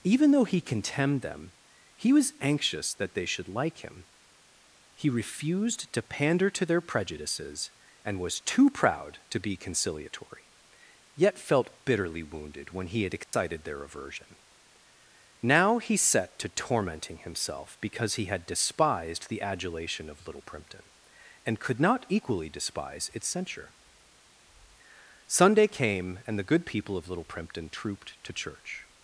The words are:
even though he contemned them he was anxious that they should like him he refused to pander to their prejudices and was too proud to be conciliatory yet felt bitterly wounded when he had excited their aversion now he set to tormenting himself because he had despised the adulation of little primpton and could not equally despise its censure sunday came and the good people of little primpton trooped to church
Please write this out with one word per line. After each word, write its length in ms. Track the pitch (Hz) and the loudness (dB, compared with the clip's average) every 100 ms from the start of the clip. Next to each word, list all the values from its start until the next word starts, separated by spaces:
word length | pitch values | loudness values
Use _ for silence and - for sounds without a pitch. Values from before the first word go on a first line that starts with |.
even 280 | 180 254 302 | 4 6 8
though 140 | 277 | 8
he 160 | 220 180 | 6 2
contemned 600 | - 110 - - 139 143 | 2 -2 -2 0 2 2
them 320 | 80 71 87 - _ - - | -2 -10 -14 -20 _ -20 -20
he 180 | - 226 | 0 6
was 200 | 294 262 - | 6 4 0
anxious 520 | 139 147 - 78 - | 0 2 0 -2 -6
that 200 | - 95 | -4 -4
they 120 | - | -2
should 220 | 87 - 87 | -4 -4 -4
like 320 | 104 156 - | -2 -4 -4
him 280 | - - - _ - _ _ - _ _ _ | -16 -16 -20 _ -20 _ _ -20 _ _ _
he 140 | - 147 | -2 0
refused 840 | 120 107 - 147 185 226 - - | 0 -4 -6 -2 0 -2 -4 -4
to 80 | - | -6
pander 480 | - - 147 175 190 | -6 0 2 4 2
to 160 | - | 0
their 160 | 165 170 | 0 0
prejudices 920 | 170 117 92 76 73 - 71 73 - _ - - | 2 -2 -2 -6 -6 -6 -8 -10 -10 _ -20 -10
and 160 | 107 95 | -6 -4
was 200 | 90 - | -4 -4
too 320 | - - 285 | 0 6 6
proud 480 | - 123 76 73 - - | 8 2 2 -10 -16 -6
to 100 | 110 | -4
be 160 | 104 | -4
conciliatory 920 | 95 - 82 98 76 - - - - - _ _ - - - _ | -6 -4 -2 -2 -4 -10 -14 -16 -20 -20 _ _ -20 -20 -20 _
yet 240 | - 190 - | 2 2 2
felt 480 | - 139 117 - | 4 4 4 -6
bitterly 380 | - 110 87 82 | 0 2 0 -4
wounded 480 | 76 78 76 71 71 | -8 -10 -10 -12 -10
when 160 | 90 90 | -8 -4
he 160 | 113 | -2
had 100 | 95 | -2
excited 500 | 98 - 117 87 80 | -4 -4 -4 -2 -6
their 200 | 78 71 | -8 -10
aversion 540 | 71 71 69 - - - _ _ _ _ - _ - - - - | -10 -12 -12 -14 -18 -20 _ _ _ _ -20 _ -20 -20 -20 -4
now 380 | 117 151 190 240 | 4 6 6 2
he 200 | - 208 | 2 2
set 420 | - 110 90 - | 4 4 0 -8
to 100 | 101 | -8
tormenting 720 | - - 117 95 78 - 82 | -6 0 0 0 -6 -12 -12
himself 580 | 87 80 - 69 73 - | -10 -6 -6 -8 -12 -10
because 360 | 110 - 110 | -8 -4 -4
he 100 | - | -2
had 220 | 95 95 - | -4 -4 -4
despised 840 | 90 - - 156 101 82 85 - | -2 -2 2 2 2 -4 -8 -8
the 140 | 110 | -6
adulation 680 | 101 92 90 82 85 - 78 | -4 -4 -6 -6 -6 -8 -10
of 160 | 76 | -12
little 160 | - 71 | -14 -14
primpton 480 | - 76 76 - - _ - - - - | -14 -16 -16 -20 -20 _ -20 -20 -20 -6
and 140 | - 113 | -4 -2
could 200 | - 117 | -2 4
not 280 | 170 254 - | 4 4 0
equally 400 | 208 - 98 80 | -2 0 -2 -2
despise 600 | - - - 67 71 - | -6 -6 -6 -8 -8 -8
its 180 | 113 - | -6 -4
censure 480 | 180 185 - - - - _ - - - _ _ - - - - - - - - | -4 -6 -10 -14 -20 -20 _ -20 -20 -20 _ _ -20 -20 -20 -20 -20 -20 -20 -2
sunday 420 | - 185 214 208 | 6 8 8 4
came 520 | - 117 98 90 92 - | 4 0 0 -4 -8 -4
and 140 | 104 | -4
the 40 | |
good 220 | 95 165 175 | 2 2 2
people 300 | 107 - 95 | -6 -4 -6
of 140 | 85 | -6
little 160 | 90 82 | -8 -8
primpton 440 | - 82 87 80 | -10 -10 -10 -10
trooped 540 | - 107 101 - - | -6 -6 -6 -10 -16
to 80 | - | -12
church 580 | - - 71 - - - - | -8 -10 -12 -14 -14 -16 -20